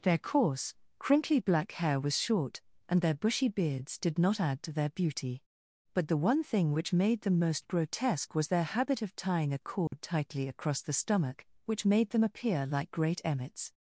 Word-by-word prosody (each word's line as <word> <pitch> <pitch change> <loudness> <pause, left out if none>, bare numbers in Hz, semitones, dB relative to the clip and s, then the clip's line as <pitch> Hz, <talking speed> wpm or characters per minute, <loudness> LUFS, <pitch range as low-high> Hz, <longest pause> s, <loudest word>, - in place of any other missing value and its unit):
Their 180 -3 +4
coarse, 165 - +1 0.2
crinkly 295 +1 +4
black 170 -9 +1
hair 155 -5 0
was 145 +1 +1
short, 195 - 0 0.3
and 180 0 +4
their 165 -2 +3
bushy 225 - +1
beards 150 - -3
did 170 -2 -1
not 190 +5 +3
add 140 -7 -1
to 160 - -6
their 150 -1 -1
beauty. 145 -6 -3 0.5
But 180 -4 0
the 165 - +2
one 245 - +3
thing 190 - +1
which 160 +4 -2
made 210 +6 +3
them 195 -6 +2
most 165 -3 0
grotesque 175 - -1
was 155 -1 +1
their 175 -1 +2
habit 250 - 0
of 200 -3 -6
tying 165 -6 -1
a 140 - -3
cord 155 -3 -4
tightly 150 -4 -3
across 145 +1 -3
the 150 - -5
stomach, 150 -4 0 0.2
which 220 -1 -2
made 210 +2 +4
them 225 -1 +3
appear 215 - -1
like 140 +4 -2
great 165 +1 -1
emmets. 140 -5 -4
170 Hz, 190 wpm, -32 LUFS, 150-205 Hz, 0.5 s, Their